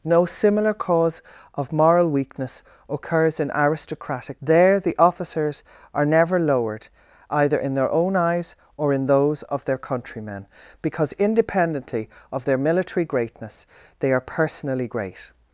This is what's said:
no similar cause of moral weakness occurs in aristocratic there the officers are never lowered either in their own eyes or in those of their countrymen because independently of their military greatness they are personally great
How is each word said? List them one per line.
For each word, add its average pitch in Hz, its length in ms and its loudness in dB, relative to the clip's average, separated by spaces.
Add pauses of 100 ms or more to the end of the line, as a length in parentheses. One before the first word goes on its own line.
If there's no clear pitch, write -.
no 170 220 4
similar 208 480 2
cause 165 480 0 (320)
of 139 180 -6
moral 165 380 4
weakness 139 540 -4 (260)
occurs 160 500 0
in 147 140 -2
aristocratic 147 880 -4
there 180 400 4
the 180 180 -2
officers 160 640 0 (320)
are 147 100 0
never 165 360 2
lowered 120 480 -2 (400)
either 147 280 2
in 135 180 -2
their 135 140 0
own 185 280 0
eyes 170 400 -2 (180)
or 147 180 0
in 135 120 0
those 139 380 2
of - 200 -6
their 131 140 -2
countrymen 107 680 -8 (360)
because 156 320 -2
independently 175 960 -2 (240)
of 131 100 -6
their 135 140 2
military 170 480 0
greatness 117 600 -6 (360)
they 135 100 0
are 127 80 2
personally 135 720 -4
great 101 440 -8 (240)